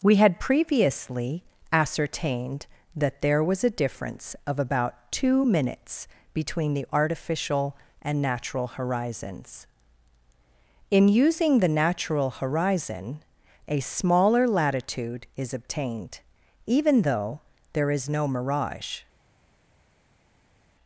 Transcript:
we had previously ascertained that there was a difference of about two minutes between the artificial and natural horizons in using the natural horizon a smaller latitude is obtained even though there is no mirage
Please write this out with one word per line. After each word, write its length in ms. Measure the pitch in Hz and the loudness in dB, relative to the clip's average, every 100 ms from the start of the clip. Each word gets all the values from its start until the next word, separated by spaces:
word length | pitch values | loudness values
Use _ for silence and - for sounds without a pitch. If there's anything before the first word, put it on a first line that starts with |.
we 120 | 196 | 6
had 240 | 202 208 180 | 8 6 4
previously 1040 | - 277 320 269 160 - - 123 120 165 _ _ - | 0 2 2 2 2 0 -8 -6 -6 -6 _ _ -2
ascertained 920 | 160 151 - 147 - 151 123 127 139 - - _ | 0 0 -2 -4 -4 -4 -4 -6 -8 -10 -20 _
that 260 | 151 143 - | -4 -4 0
there 220 | 147 147 | 0 2
was 200 | 160 190 | 2 0
a 60 | 247 | 0
difference 640 | - 135 - 120 107 - - - | 0 -2 -2 -10 -10 -16 -12 -6
of 100 | 135 | -4
about 380 | 127 135 123 - _ | -2 0 -2 -6 _
two 340 | - 262 262 | -2 2 2
minutes 640 | 262 180 123 - - - - - _ | 2 2 0 -6 -16 -18 -18 -20 _
between 400 | 156 156 - 151 | -6 -4 -2 -2
the 140 | 143 131 | -2 -2
artificial 880 | 147 151 165 - 160 - 143 139 - - _ | 0 0 -2 -4 -6 -2 -2 -2 -8 -20 _
and 220 | 143 147 | -4 0
natural 460 | 139 123 - 135 123 | 0 -2 -4 -6 -6
horizons 1000 | - 127 123 120 113 - 92 - - - _ _ _ _ _ _ _ _ _ _ _ _ | -6 -4 -4 -4 -8 -10 -12 -16 -20 -20 _ _ _ _ _ _ _ _ _ _ _ _
in 180 | 196 202 | 6 6
using 500 | 214 294 320 320 262 | 6 4 4 4 4
the 100 | 180 | 4
natural 640 | 156 160 175 - 151 135 | 2 0 0 -2 -2 -2
horizon 920 | - 131 151 185 185 - 95 98 151 _ _ _ _ - | -4 -4 0 0 -2 -4 -10 -10 -12 _ _ _ _ -4
a 120 | 147 | -4
smaller 680 | - - 180 175 196 240 254 | -4 -4 2 4 4 4 2
latitude 760 | 196 151 131 - - 117 123 - - | 2 2 -2 -6 -6 -6 -8 -12 -8
is 180 | 131 | -6
obtained 640 | 123 - - 131 113 87 - _ _ _ _ - | -6 -6 -6 -4 -6 -10 -16 _ _ _ _ -2
even 360 | 254 302 262 | 2 4 4
though 380 | 147 113 104 139 _ _ _ | 2 0 -2 -8 _ _ _
there 160 | 151 143 | -2 0
is 180 | 147 131 | -2 -2
no 180 | 151 147 | -2 -2
mirage 760 | 127 127 143 110 - - - _ _ _ _ _ _ _ _ _ _ _ _ _ _ _ _ _ _ | -2 -2 -2 -4 -6 -10 -12 _ _ _ _ _ _ _ _ _ _ _ _ _ _ _ _ _ _